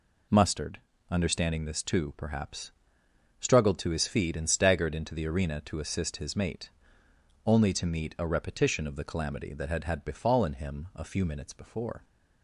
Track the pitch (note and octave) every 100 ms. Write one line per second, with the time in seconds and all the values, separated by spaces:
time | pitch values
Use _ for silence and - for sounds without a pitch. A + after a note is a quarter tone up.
0 | _ _ _ G#2 F#2 - D#2 F#2 _ _
1 | _ F2+ E2+ - E2+ D#2+ D#2 D#2 - G2
2 | D2 - D2 C#2+ D2 - - _ _ _
3 | _ _ _ _ - B2+ G#2 F2+ F2 D#2+
4 | - A#2 E2 D#2+ D#2+ - F#2+ F2+ E2 D#2
5 | D#2 D#2+ D#2 F2 F2 D2 - D#2 C#2+ -
6 | E2 - D2 G2+ F2+ - - _ _ _
7 | _ _ _ _ - A2+ G#2+ F2 F2 E2
8 | D#2 - E2+ D#2+ - - C#3+ - D2+ C#2
9 | D2 E2 D2+ C#2 - C#2+ D2+ E2 D#2+ D#2
10 | D2 - A#2 B2+ E2+ C#2+ D2 C#2+ E2+ -
11 | D2+ G2 F2+ C#2+ - - - A2+ A#2 -
12 | _ _ _ _